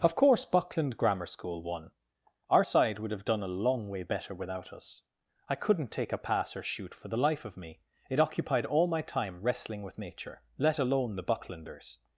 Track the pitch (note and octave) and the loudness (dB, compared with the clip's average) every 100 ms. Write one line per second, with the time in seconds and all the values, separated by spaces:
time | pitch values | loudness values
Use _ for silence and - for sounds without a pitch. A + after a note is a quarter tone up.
0 | - - C#4+ B3 - F3+ - - D3 A#2 | 2 6 6 6 4 0 2 -2 -2 2
1 | A2+ F#2+ F2 - F2+ E2+ E2+ E2+ D#2+ _ | 2 2 -4 -6 -6 -4 -4 -6 -8 _
2 | _ _ _ _ _ C3+ D3 D#3+ A#2+ G2+ | _ _ _ _ _ 4 6 4 4 2
3 | G#2+ G#2 G#2 A2 F#2+ F#2 A#2 B2+ G#2 G2 | -4 -2 0 0 0 0 0 0 -4 -6
4 | F2+ G2 - F#2 F#2 F#2 - - - - | -2 -4 -4 -8 -6 -6 -8 -12 -10 -10
5 | _ _ _ _ - C#3 - F3+ C3 - | _ _ _ _ -6 -2 2 2 2 -4
6 | A#2 G#2+ - G#2 - G2 - - F#2 - | -2 -2 0 0 0 -4 -6 -6 -8 -10
7 | G2+ A2 C#3+ D3+ G#2 F#2+ E2 D#2+ _ _ | -4 0 2 0 -6 -10 -12 -14 _ _
8 | _ C3 D#3 - - B2+ A#2 D3+ F3 D#3+ | _ 2 2 0 2 0 2 2 2 0
9 | D3+ C3 G#2 F2+ A2 B2 - G#2 G2 - | -2 -2 -2 0 0 0 -4 -6 -6 -8
10 | F#2+ - - - _ - D3 D3+ B2+ C3+ | -10 -10 -12 -12 _ 0 0 2 2 2
11 | A#2+ F#2+ F2+ A2+ - E2+ D#2+ D2 - - | 0 -2 0 -2 -2 -10 -10 -10 -12 -12
12 | _ | _